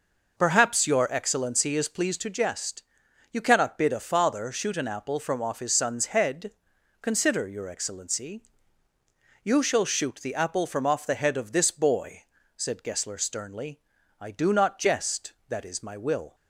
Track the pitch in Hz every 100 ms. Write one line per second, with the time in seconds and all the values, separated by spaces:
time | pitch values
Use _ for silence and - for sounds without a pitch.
0 | _ _ _ _ 175 185 247 - - 135
1 | 123 131 - 139 123 120 147 147 151 -
2 | 180 175 220 190 208 - - - _ _
3 | _ _ _ 233 226 233 139 - 151 117
4 | - 170 170 104 120 - 208 180 127 104
5 | - 143 - 127 113 110 120 - 120 120
6 | - 220 165 147 208 _ _ _ _ _
7 | - 220 214 180 98 101 92 87 - 95
8 | 90 - 135 214 _ _ _ _ _ _
9 | _ _ _ _ 196 277 269 247 185 -
10 | 143 - 135 139 160 190 165 143 135 147
11 | - 135 147 135 104 117 - - 151 110
12 | 78 - _ _ _ - - 113 - 101
13 | - 101 - 110 101 101 147 147 _ _
14 | _ _ 104 101 165 208 196 - 196 135
15 | - - - _ _ 110 92 87 104 104
16 | 123 139 76 _